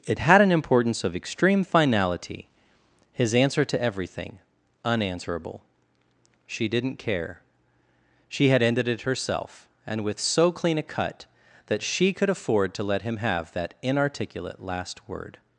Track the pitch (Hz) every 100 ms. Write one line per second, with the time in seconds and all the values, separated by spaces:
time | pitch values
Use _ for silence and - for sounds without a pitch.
0 | - 110 127 196 202 170 - 127 117 110
1 | 98 85 - - 180 196 180 165 147 110
2 | 92 87 - - - _ _ _ _ _
3 | _ - 120 120 135 156 139 131 120 98
4 | 90 - 87 95 _ _ _ _ 117 117
5 | 101 90 - 85 87 101 _ _ _ _
6 | _ _ _ _ _ - 110 117 131 -
7 | - 92 80 90 _ _ _ _ _ _
8 | _ _ _ - 139 131 117 120 120 113
9 | 139 127 - 87 - - _ _ - 110
10 | 104 104 - - 175 170 170 156 151 -
11 | 90 - - _ _ - _ 107 - -
12 | 185 185 196 185 - 107 95 - 101 98
13 | 110 110 113 87 82 - 85 - 127 143
14 | 143 - 104 - 90 - 98 90 90 -
15 | - 87 85 - _